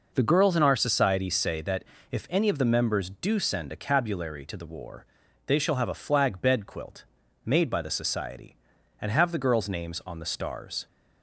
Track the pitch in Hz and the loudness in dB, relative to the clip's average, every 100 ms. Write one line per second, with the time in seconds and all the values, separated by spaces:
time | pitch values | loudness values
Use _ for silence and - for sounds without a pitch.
0 | _ - 117 175 196 170 147 131 120 - | _ -2 4 6 6 6 4 4 0 2
1 | 101 95 92 - 92 80 80 92 - - | 4 4 0 0 0 -2 -2 -4 -4 -20
2 | - 117 - 185 220 147 123 117 120 104 | -8 -8 -2 2 2 4 4 4 4 0
3 | 92 98 190 220 - 92 73 78 - 139 | -2 -4 -2 0 -2 -4 -6 -10 0 0
4 | 117 95 80 73 69 92 80 78 58 52 | 2 -4 -4 -6 -10 -10 -10 -10 -12 -14
5 | _ _ _ _ - 147 - 127 110 - | _ _ _ _ -2 0 0 0 -2 -4
6 | - 147 139 95 127 127 101 - - - | 0 2 2 2 0 0 -2 -10 -10 -14
7 | - _ _ _ 107 151 143 92 80 - | -20 _ _ _ 0 0 2 -2 -4 -6
8 | - - 64 62 53 _ _ _ _ _ | -4 -4 -6 -10 -16 _ _ _ _ _
9 | 107 120 170 165 131 117 101 87 85 85 | -2 0 0 0 2 2 0 -4 -4 -8
10 | - 82 80 - 82 58 53 - - _ | -10 -8 -8 -6 -6 -8 -10 -12 -12 _
11 | _ _ | _ _